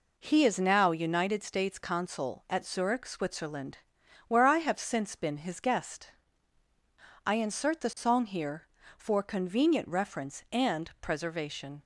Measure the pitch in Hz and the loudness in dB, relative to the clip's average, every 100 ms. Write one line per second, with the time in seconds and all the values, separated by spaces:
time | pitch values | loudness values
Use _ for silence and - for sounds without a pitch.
0 | _ _ - 302 269 185 185 202 185 160 | _ _ 2 6 6 4 4 6 4 4
1 | 165 170 190 208 - 196 190 - - 175 | 0 2 0 -2 -2 -2 -2 -4 -4 -4
2 | 180 - 131 - - 185 - - 185 254 | -4 -4 -4 -6 -4 -4 -2 -2 -2 -2
3 | - - 185 - 156 147 135 - _ _ | -6 -6 -4 -4 -8 -6 -8 -12 _ _
4 | _ - _ 233 262 320 302 208 - 233 | _ -20 _ 6 6 4 2 -2 -2 -2
5 | 208 - 160 147 170 175 254 220 - - | -2 -4 -4 -4 -8 -4 -2 -2 -4 -16
6 | - _ _ _ _ _ _ _ _ _ | -18 _ _ _ _ _ _ _ _ _
7 | - - - 220 214 - 285 320 233 - | -20 -8 -2 0 0 0 -2 0 -4 -2
8 | 233 247 220 190 147 151 _ _ - - | 2 2 2 -2 -4 -6 _ _ -20 -14
9 | - 202 196 202 185 208 311 277 - 175 | 0 0 0 -2 0 2 4 4 0 -2
10 | 202 - 139 - - 233 254 160 165 - | -2 -6 -8 -12 -6 0 0 0 -6 -10
11 | - 151 170 165 147 - 139 147 | -4 -4 -2 -4 -6 -8 -10 -12